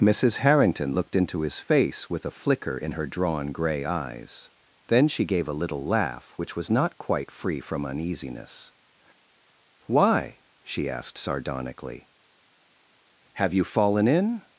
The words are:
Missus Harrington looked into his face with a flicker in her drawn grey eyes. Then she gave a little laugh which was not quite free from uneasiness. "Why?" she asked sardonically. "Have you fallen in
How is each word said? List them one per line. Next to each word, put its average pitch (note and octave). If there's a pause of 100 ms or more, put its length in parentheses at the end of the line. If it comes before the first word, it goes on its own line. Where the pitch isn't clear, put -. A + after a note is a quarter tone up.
Missus G#2
Harrington A#2
looked F2+
into F2+
his D2+
face A#2+
with E2
a D#2
flicker F2+
in D#2
her D#2+
drawn D2+
grey D#2
eyes. C2 (340)
Then C3
she A2+
gave E2+
a D2+
little D#2
laugh D#2+
which -
was E2+
not C3+
quite D2
free D#2+
from D2
uneasiness. C#2 (1120)
"Why?" B2 (260)
she D2
asked B1
sardonically. C2 (1300)
"Have F#2+
you F#2
fallen G#2
in G3+ (160)